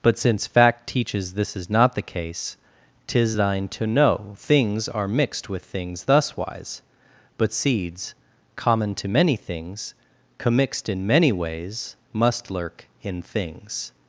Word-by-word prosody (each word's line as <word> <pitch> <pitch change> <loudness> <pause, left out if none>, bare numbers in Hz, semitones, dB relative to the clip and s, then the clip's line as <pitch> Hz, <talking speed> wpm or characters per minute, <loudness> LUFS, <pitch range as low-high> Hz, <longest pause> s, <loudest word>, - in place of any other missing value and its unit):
But 115 - +4
since 115 -5 +1
fact 120 0 +5
teaches 100 -7 -2
this 105 +1 -3
is 90 -3 -8
not 120 +4 +5
the 105 - -1
case, 85 -3 -6 0.5
'Tis 115 -2 +2
thine 100 -1 +1
to 110 - -4
know 110 -4 +3
things 110 -7 +2
are 105 -3 -3
mixed 125 0 -1
with 95 -2 -6
things 90 -1 -7
Thuswise; 145 +2 0 0.6
but 110 -1 +1
seeds, 100 -8 -1 0.4
common 110 -3 +1
to 100 - -5
many 145 - +4
things, 90 +1 -8 0.4
Commixed 125 +1 +1
in 95 -2 -3
many 145 +2 +6
ways, 85 +5 -6 0.2
must 120 +1 +1
lurk 85 -3 -7 0.2
in 90 -3 -5
things. 90 -3 -6
105 Hz, 140 wpm, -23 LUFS, 95-120 Hz, 0.6 s, many